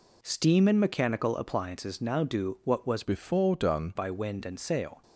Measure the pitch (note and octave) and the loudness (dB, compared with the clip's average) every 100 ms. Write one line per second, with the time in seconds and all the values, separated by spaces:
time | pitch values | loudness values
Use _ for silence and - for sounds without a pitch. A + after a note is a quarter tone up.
0 | _ _ - - D#3+ F3 G3+ G#3+ G3 - | _ _ -10 2 4 6 6 4 2 2
1 | B2 A2+ A#2 A#2 - A2+ F2+ F2+ G2+ - | 0 0 -2 -2 -2 -4 -4 -8 -8 -6
2 | A#2 C#3 C#3+ G#2+ F#2+ F#2+ - B2 - A2+ | -2 0 0 0 -2 -4 0 0 0 -2
3 | - G2 - F3+ F#3+ F3+ F2+ D#2 E2 G2 | -2 -4 0 2 2 2 2 2 -2 -4
4 | F#2+ F#2 G#2+ G2+ F#2 F#2 - D#3 D#2 - | -6 -4 -4 -6 -8 -10 -4 -2 -4 -12
5 | _ | _